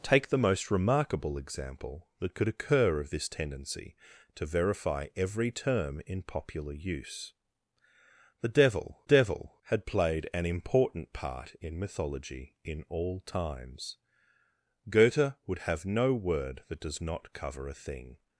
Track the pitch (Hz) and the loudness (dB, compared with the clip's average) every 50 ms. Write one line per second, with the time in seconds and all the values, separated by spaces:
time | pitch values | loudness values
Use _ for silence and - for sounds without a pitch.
0 | - - 135 139 - - 139 135 117 95 95 - - - 104 92 92 110 131 147 | 4 6 6 6 6 4 2 4 6 6 4 4 2 0 2 4 4 4 4 4
1 | 147 - - 76 - 76 71 71 69 - - - 67 65 67 - - 64 69 85 | 2 0 -2 -2 -2 -4 -4 -4 -8 -8 -8 -8 -8 -8 -10 -10 -10 -10 -10 -12
2 | - _ _ _ - 92 _ - 107 110 - - - - 147 135 120 95 78 73 | -16 _ _ _ -4 -4 _ 0 -2 -2 0 -4 0 2 4 6 6 4 4 2
3 | 73 69 78 76 - - - - 80 73 69 67 69 - - - - - _ _ | -2 -4 -4 -6 -6 -6 -6 -6 -6 -6 -6 -8 -8 -10 -10 -10 -10 -14 _ _
4 | - - - - - _ _ - 85 76 80 87 87 98 101 - - 85 73 71 | -20 -20 -20 -20 -20 _ _ -8 -6 -2 0 2 2 2 0 0 -2 -2 -2 -2
5 | 73 - _ 92 92 95 104 110 117 120 120 - - 135 131 110 80 71 69 78 | -4 -6 _ -2 -2 -2 0 -2 -2 -2 -2 -4 -2 0 0 0 -2 -2 -6 -8
6 | - - 95 92 - - - 80 - - - 80 73 73 73 73 82 92 85 69 | -8 -8 -8 -8 -8 -6 -8 -8 -8 -6 -8 -8 -6 -6 -8 -6 -4 -4 -4 -4
7 | 62 - - - - - _ _ _ _ _ _ _ _ _ _ _ _ _ _ | -6 -10 -12 -12 -12 -14 _ _ _ _ _ _ _ _ _ _ _ _ _ _
8 | _ - _ - - _ _ _ - 117 - 147 139 131 104 82 - - - _ | _ -20 _ -20 -20 _ _ _ -6 2 6 8 6 8 6 0 -4 -6 -14 _
9 | _ - 143 139 127 98 78 - - - _ _ _ - 117 107 - - - 101 | _ 8 8 8 8 4 0 -4 -6 -14 _ _ _ 0 0 0 0 0 2 2
10 | 87 82 80 80 76 - - 87 87 85 87 85 - - - 131 131 - - 85 | 4 4 2 0 -2 -4 -4 -2 0 0 -2 -2 -2 4 4 4 4 4 0 -6
11 | 78 _ - - - 69 64 62 62 - - - - 80 80 85 98 101 - - | -10 _ -10 -8 -6 -6 -6 -8 -12 -14 -16 -12 -10 -8 -6 -6 -6 -6 -4 -4
12 | 85 73 69 67 67 - 67 65 65 - _ _ _ 85 78 76 69 _ 85 82 | -4 -4 -4 -6 -8 -10 -12 -12 -12 -14 _ _ _ -8 -8 -8 -8 _ -4 -4
13 | 87 90 92 92 _ - - 95 85 78 71 62 62 65 65 - - - - _ | -2 -2 -4 -6 _ -6 -4 -4 -4 -4 -6 -8 -12 -14 -14 -12 -14 -14 -14 _
14 | _ _ _ _ _ _ _ _ _ _ _ _ _ _ _ _ _ 107 101 110 | _ _ _ _ _ _ _ _ _ _ _ _ _ _ _ _ _ 2 6 8
15 | 110 120 - 151 143 139 - _ _ - 92 - - - 85 80 - 95 101 113 | 8 8 6 2 2 2 0 _ _ -6 -6 -4 -2 -2 -2 -2 -2 -2 0 2
16 | 123 131 131 117 95 90 82 71 67 67 65 - - _ 82 76 - 80 76 - | 2 2 2 0 0 0 0 0 -2 -4 -8 -12 -12 _ -12 -8 -6 -8 -6 -6
17 | 85 82 82 - - - _ - - 71 69 67 67 71 69 - - 73 71 64 | -4 -4 -4 -6 -8 -14 _ -8 -8 -8 -8 -8 -8 -10 -10 -10 -10 -10 -10 -10
18 | 62 64 65 _ _ _ _ | -10 -14 -18 _ _ _ _